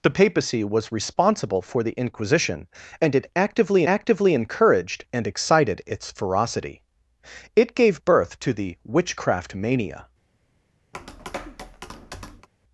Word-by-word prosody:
The 165 -1 +2
papacy 155 - +2
was 110 +2 -2
responsible 115 - 0
for 120 +6 -3
the 115 - -4
Inquisition, 115 -4 -1 0.3
and 160 -3 +2
it 135 - 0
actively 195 0 +2
actively 200 -1 +2
encouraged 115 -7 +2
and - - -3
excited - - +2
its - - -9
ferocity. - - -4 0.7
It 230 +2 +3
gave 210 - +3
birth 180 - +3
to 135 - -1
the 95 -6 -8
Witchcraft - - -2
Mania. 110 - -4
140 Hz, 110 wpm, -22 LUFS, -, 0.7 s, It